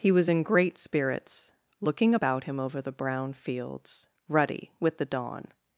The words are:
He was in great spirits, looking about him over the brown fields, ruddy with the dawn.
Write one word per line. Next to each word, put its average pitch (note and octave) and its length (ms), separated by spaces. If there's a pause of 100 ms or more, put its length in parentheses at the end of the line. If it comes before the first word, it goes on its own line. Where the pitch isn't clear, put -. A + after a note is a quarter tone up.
He G3 100
was F3+ 200
in E3 140
great F3+ 340
spirits, - 720 (300)
looking A3 340
about C3 320
him C#3 160
over C3+ 240
the C3+ 80
brown C3+ 420
fields, C3 760 (200)
ruddy D3+ 520
with D#3+ 180
the D3 60
dawn. B2+ 480 (260)